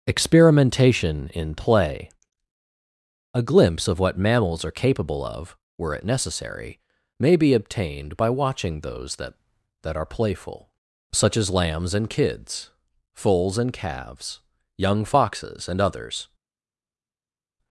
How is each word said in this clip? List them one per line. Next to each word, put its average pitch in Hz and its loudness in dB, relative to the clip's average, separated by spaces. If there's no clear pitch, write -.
Experimentation 127 4
in 78 -6
Play 90 0
A 123 0
glimpse 117 4
of 87 -2
what 92 0
mammals 98 0
are 80 -6
capable 78 -2
of, 58 -12
were 80 -4
it - -10
necessary, 87 -6
may 147 6
be 151 4
obtained 78 -4
by 113 0
watching 123 -4
those 64 -10
that 65 -12
that 80 -6
are 78 -6
playful, - -6
such - 2
as 98 0
lambs 87 0
and 104 -2
kids, 62 -4
foals 95 0
and 123 -4
calves, 64 -10
young 101 0
foxes - -2
and 90 -2
others. 85 -4